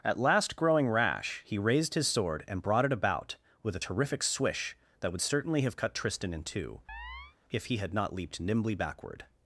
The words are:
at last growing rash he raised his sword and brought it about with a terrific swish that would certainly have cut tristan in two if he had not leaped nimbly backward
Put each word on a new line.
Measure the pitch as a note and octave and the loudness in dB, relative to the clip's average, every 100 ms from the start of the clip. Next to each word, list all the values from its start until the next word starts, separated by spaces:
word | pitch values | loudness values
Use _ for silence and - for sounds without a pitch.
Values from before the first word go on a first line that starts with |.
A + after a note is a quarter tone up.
at | A2 G2 | 0 2
last | C3 G3+ G3 | 4 4 2
growing | - D#3+ D#3 C3 | 0 4 6 4
rash | A2 A2+ G#1+ - - | 4 4 2 -4 -10
he | - G2+ | -4 0
raised | G#2 C#3 D#3+ | 4 4 2
his | E3 C#3+ | 0 2
sword | A#2+ F2 D#2 - | 2 0 -2 -4
and | F#2+ | -4
brought | G2 A2 | 2 4
it | C3+ | 4
about | A#2+ G2+ F2 - - _ _ | 2 2 0 -4 -14 _ _
with | A2 | -4
a | F2+ | -4
terrific | - F#2+ C#3 C#3+ | -2 0 0 0
swish | - - C3 - - - _ _ | -2 2 0 0 -8 -10 _ _
that | F2+ | -4
would | F2+ | -2
certainly | - C#3+ E3 D#3 | 0 0 2 2
have | C3 - | 0 0
cut | A2+ | -4
tristan | - A2 - F#2 | -2 -4 -2 -4
in | D#2+ | -4
two | E2 G#2 C2 G#1+ - - - - - _ _ | -6 -6 -6 -10 -14 -12 -10 -12 -16 _ _
if | A2+ - | -6 -2
he | A#2 | -2
had | F#2+ | -2
not | G#2 G2 | -2 -2
leaped | F#2 E2+ - | -4 -8 -4
nimbly | F2 A2+ A2 | 0 2 0
backward | F#2 D#2+ - - - - _ | -2 -4 -4 -12 -14 -18 _